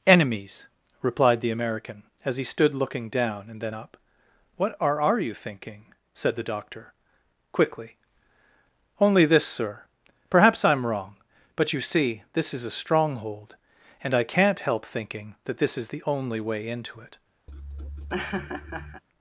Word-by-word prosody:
"Enemies," 125 Hz, -, +5 dB, 0.4 s
replied 125 Hz, -2 st, +4 dB
the 120 Hz, -, -1 dB
American, 110 Hz, -2 st, -5 dB, 0.2 s
as 135 Hz, -2 st, -1 dB
he 135 Hz, -, -2 dB
stood 150 Hz, +4 st, +2 dB
looking 135 Hz, -4 st, -4 dB
down 110 Hz, -3 st, -3 dB
and 110 Hz, -, -14 dB
then 110 Hz, -1 st, -5 dB
up. 110 Hz, -, -13 dB, 0.6 s
"What -, -, -2 dB
are 145 Hz, +1 st, +1 dB
are 215 Hz, +10 st, +3 dB
you 115 Hz, -, -3 dB
thinking?" 105 Hz, 0 st, -14 dB, 0.2 s
said -, -, 0 dB
the -, -, -4 dB
doctor -, -, -9 dB, 0.6 s
quickly. -, -, -1 dB, 1.0 s
"Only 195 Hz, -4 st, +7 dB
this, 155 Hz, 0 st, +6 dB
sir. 105 Hz, -4 st, -4 dB, 0.4 s
Perhaps 220 Hz, +5 st, +7 dB
I'm 130 Hz, -5 st, +4 dB
wrong, 100 Hz, -3 st, -5 dB, 0.4 s
but 155 Hz, 0 st, +1 dB
you 145 Hz, -, -2 dB
see 125 Hz, -7 st, +1 dB
this 160 Hz, -3 st, 0 dB
is 125 Hz, -3 st, -4 dB
a 115 Hz, -, -5 dB
stronghold, 115 Hz, -9 st, -1 dB, 0.4 s
and 135 Hz, -2 st, -2 dB
I 120 Hz, -, +4 dB
can't 195 Hz, -, +3 dB
help 110 Hz, 0 st, -2 dB
thinking 105 Hz, -2 st, -9 dB
that -, -, -6 dB
this 145 Hz, -1 st, +1 dB
is 115 Hz, -3 st, -4 dB
the 150 Hz, +3 st, -10 dB
only 130 Hz, -6 st, -3 dB
way 110 Hz, 0 st, -5 dB
into 120 Hz, -1 st, -9 dB
it. -, -, -21 dB
120 Hz, 145 wpm, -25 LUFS, 110-150 Hz, 1.0 s, Only